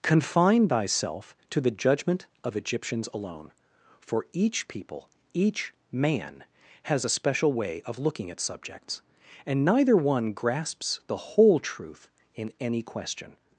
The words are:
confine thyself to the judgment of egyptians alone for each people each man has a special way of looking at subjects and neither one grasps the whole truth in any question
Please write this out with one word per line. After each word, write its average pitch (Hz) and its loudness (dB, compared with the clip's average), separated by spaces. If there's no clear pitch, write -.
confine 180 4
thyself 101 -2
to 151 0
the 127 2
judgment 139 2
of 110 -6
egyptians 113 -4
alone 85 -10
for - -4
each 214 -2
people - -12
each 202 -2
man 123 -2
has 135 -2
a 117 -2
special 143 0
way 98 -4
of 117 -8
looking 131 -4
at 87 -14
subjects - -10
and 139 0
neither 240 6
one 135 2
grasps - -4
the 110 -4
whole 208 6
truth - -12
in 110 -8
any 117 -2
question - -10